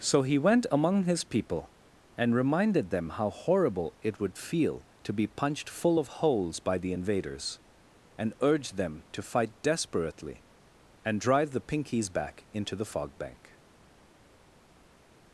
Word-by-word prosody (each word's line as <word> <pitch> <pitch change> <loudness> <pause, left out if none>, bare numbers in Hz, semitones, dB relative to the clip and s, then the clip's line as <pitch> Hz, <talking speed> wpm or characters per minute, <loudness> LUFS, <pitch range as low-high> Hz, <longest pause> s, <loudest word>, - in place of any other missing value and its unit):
So 150 -3 +5
he 140 +2 +3
went 225 - +6
among 165 +8 +4
his 175 -1 +2
people 115 -10 -3 0.5
and 120 0 +3
reminded 155 - +3
them 85 -3 -2
how 105 +6 -1
horrible 170 - +1
it 110 -1 -3
would 100 -3 -2
feel - - -1 0.2
to 110 - -4
be 105 0 +1
punched 140 +3 -3
full 170 -1 +3
of 155 - -2
holes 95 - +2
by 95 - 0
the 90 0 -3
invaders, 90 -6 -3 0.6
and 110 +1 -2
urged 140 -7 +2
them 85 -5 -4
to - - -7
fight 115 -2 -1
desperately 150 - -2 0.6
and 110 -2 0
drive 135 +7 +4
the 120 -3 -3
Pinkies 120 -9 -2
back - - -5
into 105 -2 -4
the - - -4
Fog - - -6
Bank. - - -13
120 Hz, 150 wpm, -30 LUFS, 100-150 Hz, 0.6 s, went